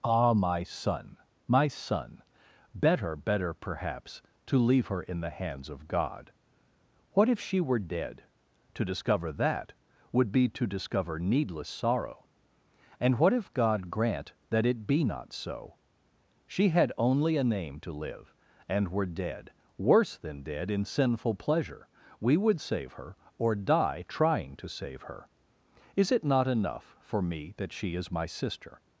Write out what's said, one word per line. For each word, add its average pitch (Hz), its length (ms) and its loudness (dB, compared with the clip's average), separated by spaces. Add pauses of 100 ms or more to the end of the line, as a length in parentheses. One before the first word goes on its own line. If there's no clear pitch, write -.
'Ah, 120 300 6
my 90 300 2
son, - 540 -6 (300)
my 135 200 4
son! 60 560 -6 (500)
Better, 110 420 2
better, 90 380 -2
perhaps, - 720 -8 (240)
to 135 100 2
leave 123 300 4
her 92 160 -4
in 87 180 -4
the 82 80 -4
hands 73 400 -8
of 73 180 -12
God! 80 440 -4 (800)
What 214 180 4
if 240 100 2
she - 220 -2
were 127 160 2
dead? 82 460 -4 (500)
To 117 120 -2
discover 90 460 0
that, 107 420 -4 (380)
would 120 200 4
be 127 180 6
to - 160 -2
discover 90 540 -2
needless 90 500 0
sorrow. 104 560 -4 (760)
And 123 200 2
what 170 120 6
if 240 220 -2
God 107 380 0
grant 104 420 -2 (160)
that 110 160 2
it 120 220 0
be 147 160 2
not 71 300 -2
so! 58 440 -10 (680)
she - 220 2
had 156 280 4
only 143 400 2
a 139 60 2
name 90 380 0
to 85 120 -8
live, 67 400 -8 (340)
and 98 220 0
were 98 160 0
dead, 87 480 -6 (240)
worse 170 400 4
than 73 240 -8
dead, 76 300 -4
in 101 120 0
sinful 120 520 0
pleasure' - 520 -4 (320)
'We 127 180 4
would 202 240 2
save 71 320 -4
her, 69 240 -12 (200)
or 113 160 2
die 101 540 0
trying 113 480 0
to 80 120 -12
save 69 360 -10
her! 53 260 -14 (680)
Is 196 160 2
it 247 120 2
not 131 240 4
enough 101 540 -2
for 104 200 -2
me 85 360 -4
that 95 140 -6
she 90 220 -4
is 87 160 -4
my 82 160 -2
sister? - 560 -8 (200)